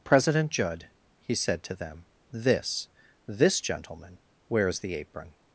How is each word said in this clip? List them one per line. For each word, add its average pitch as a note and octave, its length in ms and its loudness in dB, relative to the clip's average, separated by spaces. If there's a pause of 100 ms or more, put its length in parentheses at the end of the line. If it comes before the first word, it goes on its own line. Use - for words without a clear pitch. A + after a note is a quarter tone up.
"'President D3+ 480 4
Judd,' E2+ 380 -4 (300)
he - 160 -4
said F2 280 -2
to - 120 -10
them, E2 300 -12 (260)
'this A#2 560 0 (400)
this C3 340 4
gentleman E2+ 600 -8 (300)
wears G2+ 320 2
the F#2 140 -6
apron.' D#2 420 -10 (180)